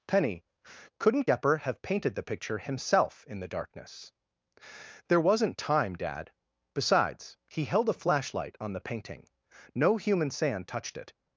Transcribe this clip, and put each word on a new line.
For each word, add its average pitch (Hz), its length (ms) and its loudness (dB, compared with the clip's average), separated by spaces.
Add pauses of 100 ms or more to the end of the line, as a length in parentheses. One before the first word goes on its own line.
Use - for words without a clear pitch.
Penny, 127 360 2 (540)
couldn't 247 300 4
Gepper 139 380 4
have 127 200 -4
painted 147 320 -2
the 92 80 -2
picture 107 380 -6
himself - 680 0
in 101 140 -10
the 90 80 -8
darkness?" - 640 -10 (960)
"There 175 120 6
wasn't 196 380 2
time, 120 380 0
Dad. 80 340 -8 (460)
Besides, 131 600 0 (140)
he 160 140 -4
held 214 260 2
a - 40 0
flashlight 131 680 -2
on 104 140 -6
the 92 60 -4
painting. 98 480 -10 (460)
No 180 240 4
human 175 320 0
sand 113 380 -4
touched - 300 -8
it." - 160 -14 (240)